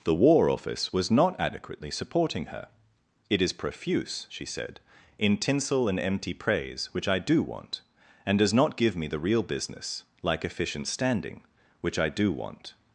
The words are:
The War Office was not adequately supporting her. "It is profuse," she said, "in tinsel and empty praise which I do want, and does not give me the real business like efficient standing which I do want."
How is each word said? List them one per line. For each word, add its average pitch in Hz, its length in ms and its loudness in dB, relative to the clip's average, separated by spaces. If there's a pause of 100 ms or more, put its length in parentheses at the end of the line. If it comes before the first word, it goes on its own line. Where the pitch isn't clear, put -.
The 82 120 4
War 107 360 6
Office - 420 -4
was 92 180 0
not 147 300 4
adequately - 500 -6
supporting - 560 -2
her. - 220 -12 (640)
"It 95 120 4
is 85 100 2
profuse," - 760 -4
she - 180 -12
said, - 340 -10 (380)
"in 101 200 2
tinsel 135 500 0
and 92 100 0
empty 95 360 -2
praise 67 600 -4
which 92 140 -2
I 95 100 2
do 139 240 2
want, 58 400 -8 (440)
and 101 120 4
does 101 160 6
not 131 240 4
give 110 180 4
me 78 120 -4
the 76 100 -2
real 101 240 2
business - 640 -6 (180)
like 82 220 0
efficient 78 420 -4
standing 113 560 -2 (380)
which 87 180 -2
I 80 100 2
do 101 240 2
want." - 440 -10 (180)